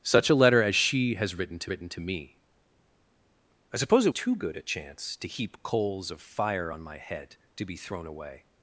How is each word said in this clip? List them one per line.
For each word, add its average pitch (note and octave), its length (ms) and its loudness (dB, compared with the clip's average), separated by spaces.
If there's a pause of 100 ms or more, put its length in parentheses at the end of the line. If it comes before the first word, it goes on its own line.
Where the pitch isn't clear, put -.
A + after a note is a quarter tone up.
Such - 260 4
a D#3+ 60 8
letter B2 280 8
as G#2 120 2
she B2+ 400 2
has F#2 200 -4
written E2+ 240 -6
to - 120 -8
written F2 240 -6
to - 120 -10
me! E2+ 420 -8 (1300)
I - 60 -6
suppose A3+ 280 4
it E3+ 60 6
too - 260 0
good F#2+ 220 -6
a - 60 -10
chance - 540 -10
to - 100 -8
heap - 360 -8
coals G2 480 -2
of D#2+ 100 -12
fire F#2+ 500 -2
on D#2+ 120 -8
my D#2 160 -14
head D2+ 400 -10 (200)
to G#2+ 80 -6
be F2 120 -10
thrown E2+ 300 -10
away. D2+ 380 -14 (180)